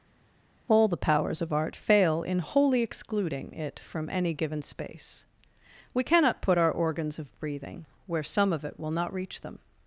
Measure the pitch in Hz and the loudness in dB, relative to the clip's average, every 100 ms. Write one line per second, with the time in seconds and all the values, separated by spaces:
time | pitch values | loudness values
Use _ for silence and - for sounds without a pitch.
0 | _ _ _ _ _ _ - 220 220 175 | _ _ _ _ _ _ 2 4 4 2
1 | - 151 160 160 160 151 156 - - 208 | 2 2 2 0 0 0 -2 -4 2 4
2 | 170 160 - 180 160 277 285 254 233 - | 4 2 0 -2 2 2 4 2 0 -4
3 | - 214 180 143 - - 151 - - 165 | -2 -2 -2 -4 -8 -8 -8 -8 -10 -6
4 | 156 185 175 151 151 151 - - 151 156 | -4 -2 -2 -2 -4 -4 -6 -8 -10 -8
5 | - - - _ _ _ _ - _ 247 | -10 -10 -12 _ _ _ _ -20 _ -2
6 | 247 339 294 - - 175 165 - 165 156 | 4 4 4 2 2 4 4 2 0 0
7 | 151 151 147 _ 151 143 98 92 160 _ | -4 -6 -12 _ -6 -6 -8 -12 -16 _
8 | - 165 147 - 202 156 151 - 156 165 | -4 -4 0 2 2 2 -4 -6 -4 -2
9 | 175 190 190 - - - _ _ | -2 -4 -8 -10 -12 -14 _ _